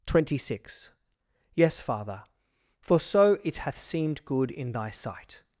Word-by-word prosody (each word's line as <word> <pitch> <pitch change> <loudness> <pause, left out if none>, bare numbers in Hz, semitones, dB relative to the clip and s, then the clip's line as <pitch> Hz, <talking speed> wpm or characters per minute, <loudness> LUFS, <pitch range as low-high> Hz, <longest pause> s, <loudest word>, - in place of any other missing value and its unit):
Twenty 155 -5 +1
six - - -9 0.6
Yes, 165 -1 +5
Father; 105 -3 -6 0.6
for 175 - +4
so 200 +3 +6
it 160 - -3
hath 140 - -6
seemed 155 -3 -3
good 130 -2 0
in 125 -1 -7
thy 110 -2 -5
sight. 100 - -9
145 Hz, 140 wpm, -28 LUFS, 120-165 Hz, 0.6 s, so